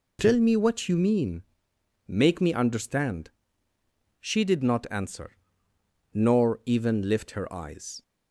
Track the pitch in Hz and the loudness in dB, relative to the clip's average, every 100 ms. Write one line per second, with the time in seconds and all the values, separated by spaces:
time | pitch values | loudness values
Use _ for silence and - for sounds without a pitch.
0 | _ - 214 240 226 220 220 226 - 175 | _ 0 2 4 4 4 0 -2 -2 0
1 | 190 214 110 85 - _ _ _ _ _ | 2 0 -2 -6 -12 _ _ _ _ _
2 | - 95 147 175 175 123 120 113 - 139 | -6 2 2 4 0 2 0 -2 -4 -4
3 | 139 87 80 _ _ _ _ _ _ _ | -2 -6 -12 _ _ _ _ _ _ _
4 | _ _ - 220 196 175 127 117 - 104 | _ _ -4 -2 2 2 2 0 -2 -6
5 | 95 - - _ _ _ _ _ _ _ | -6 -10 -16 _ _ _ _ _ _ _
6 | _ 104 113 123 117 113 - 120 117 110 | _ 0 4 4 2 -2 -2 0 0 0
7 | 98 110 - - 90 92 76 78 - - | 0 -2 -2 -8 -8 -10 -12 -14 -16 -16
8 | _ _ _ | _ _ _